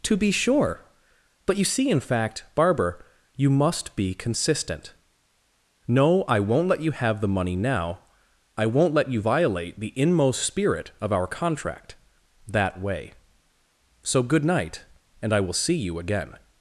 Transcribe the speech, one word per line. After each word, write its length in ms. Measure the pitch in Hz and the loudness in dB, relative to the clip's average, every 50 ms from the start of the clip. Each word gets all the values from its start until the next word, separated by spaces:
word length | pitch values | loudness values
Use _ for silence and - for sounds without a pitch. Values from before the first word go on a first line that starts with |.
| - | 0
"To 140 | - 220 | 0 0
be 140 | 190 214 208 | 2 2 0
sure. 500 | 196 - - 233 262 294 175 87 82 - - _ _ _ _ _ _ _ _ _ _ _ _ | 0 0 2 2 2 2 2 0 -2 -6 -12 _ _ _ _ _ _ _ _ _ _ _ _
But 120 | - 190 | 0 0
you 60 | 196 190 | 2 0
see 260 | - - - 269 277 | 0 0 0 2 2
in 100 | 202 135 | 2 0
fact, 460 | - - 127 117 113 110 - - - - _ | 0 0 -2 0 0 -2 -4 -10 -16 -6 _
barber, 480 | - 160 185 170 120 92 87 87 - - _ _ _ _ _ _ | 2 2 4 4 2 0 -2 -2 -6 -20 _ _ _ _ _ _
you 140 | 127 139 139 | 0 2 4
must 460 | 139 139 143 165 - - - - _ | 4 4 2 2 0 -4 -10 -8 _
be 180 | - 98 92 95 | -2 -2 -2 -4
consistent. 800 | - - 117 113 - - - 151 - - - 85 71 - - - _ _ _ _ _ _ _ _ _ _ _ _ _ _ _ _ _ _ | -4 -6 -4 -4 -2 0 0 0 -2 -2 -6 -8 -10 -10 -20 -20 _ _ _ _ _ _ _ _ _ _ _ _ _ _ _ _ _ _
No, 360 | - 120 135 139 156 175 190 185 | 2 4 4 6 6 4 2 2
I 160 | - 123 104 | 2 0 2
won't 280 | 101 101 117 147 175 | 2 2 2 2 2
let 140 | 185 180 - | 2 0 0
you 100 | 156 160 | 0 -4
have 300 | - - 127 113 110 104 | -2 0 -2 -2 0 0
the 60 | 107 | 0
money 280 | 98 98 95 90 90 90 | 0 0 0 0 0 -2
now; 440 | 90 104 131 135 92 85 85 87 - _ _ _ _ _ _ _ _ _ _ _ | -2 0 0 0 -2 -2 -4 -6 -10 _ _ _ _ _ _ _ _ _ _ _
I 80 | - 110 | -2 -2
won't 280 | 113 113 139 170 170 147 | 0 2 2 2 4 2
let 160 | 151 - 131 | 0 0 0
you 120 | 127 110 | -2 -2
violate 600 | 101 110 120 160 175 135 98 87 85 87 - - | 0 0 2 2 2 0 0 -2 -6 -8 -10 -10
the 140 | 107 104 _ 131 | -10 -8 _ 0
inmost 440 | 139 170 180 151 139 131 120 - | 0 2 4 4 4 2 2 0
spirit 500 | - - - 196 202 180 95 80 - - - _ | -4 -4 -2 0 0 0 0 -2 -6 -12 -10 _
of 120 | 110 101 | -2 -2
our 140 | 104 92 92 | 0 0 0
contract, 720 | - - - 170 170 160 143 - 82 67 - - - - _ _ _ _ _ _ _ _ _ _ | -4 -4 -4 -2 -4 -4 -4 -6 -8 -10 -10 -16 -20 -20 _ _ _ _ _ _ _ _ _ _
that 340 | - 101 110 98 92 - 92 | -4 -2 0 0 0 -2 -6
way. 320 | 95 101 95 76 60 - - - _ _ _ _ _ _ _ _ _ _ _ _ _ _ _ _ | -6 -6 -6 -6 -8 -14 -18 -20 _ _ _ _ _ _ _ _ _ _ _ _ _ _ _ _
So 200 | _ - - 135 | _ 0 0 0
good 220 | 123 120 151 160 143 | 2 2 0 2 2
night, 400 | 165 180 147 87 80 - - - _ - _ _ _ _ - | 2 0 0 -2 -4 -10 -16 -20 _ -20 _ _ _ _ -8
and 120 | - 110 | -2 0
I 80 | 107 104 | 2 2
will 120 | 95 87 | 2 0
see 240 | 87 - - - 175 | -2 -2 0 0 0
you 220 | 170 110 87 82 85 | 0 -2 -4 -6 -6
again." 400 | 85 87 104 98 78 - - - _ _ _ _ | -4 -2 -2 -2 -4 -6 -14 -20 _ _ _ _